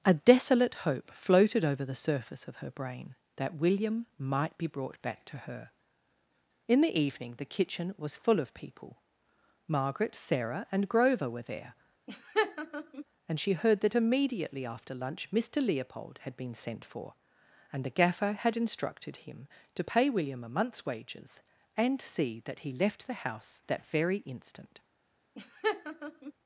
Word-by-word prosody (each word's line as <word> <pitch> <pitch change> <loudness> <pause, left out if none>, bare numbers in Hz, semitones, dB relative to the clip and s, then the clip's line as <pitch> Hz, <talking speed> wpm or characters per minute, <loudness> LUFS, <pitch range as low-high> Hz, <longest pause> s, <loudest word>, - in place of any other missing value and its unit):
A 190 -2 +8
desolate 250 - +7
hope 145 -7 -3
floated 205 +4 +6
over 140 -2 +1
the 135 - -6
surface 135 -2 -2
of - - -12
her - - -10
brain 130 -1 -9 0.2
that 135 +4 -4
William 215 +8 +1
might 135 +3 -1
be 165 - -3
brought 140 -4 -6
back - - -6
to - - -11
her. - - -12 1.0
In 245 +5 +7
the 320 - +4
evening 125 -4 -2
the 145 - -7
kitchen 185 +1 -2
was 150 -1 -4
full 225 -2 +4
of 135 -6 -5
people: - - -16 0.6
Margaret, 140 - 0
Sarah, 120 -2 -2
and 195 0 0
Grover 240 - +4
were 120 0 -8
there, - - -10 1.5
and 160 -3 -2
she 200 - +1
heard 215 +2 +4
that 210 +2 +3
immediately 240 - +1
after 115 +2 -9
lunch 130 +1 -6
Mister 230 +5 +1
Leopold 145 - -3
had 135 -2 -10
been 125 -2 -8
sent 115 0 -8
for, - - -12 0.6
and 135 -2 -4
the 135 -3 -7
Gaffer 180 +4 +4
had 230 +2 +1
instructed 230 -2 -4
him - - -15 0.3
to - - -3
pay 245 +5 +4
William 140 - -2
a 115 - -12
month's 220 - -2
wages, - - -9 0.3
and 250 +5 +2
see 120 - -3
that - - -10
he 145 - -7
left 195 - -1
the 255 - -7
house - - -7
that - - -3
very 170 +5 +1
instant. - - -13
170 Hz, 155 wpm, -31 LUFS, 135-225 Hz, 1.5 s, A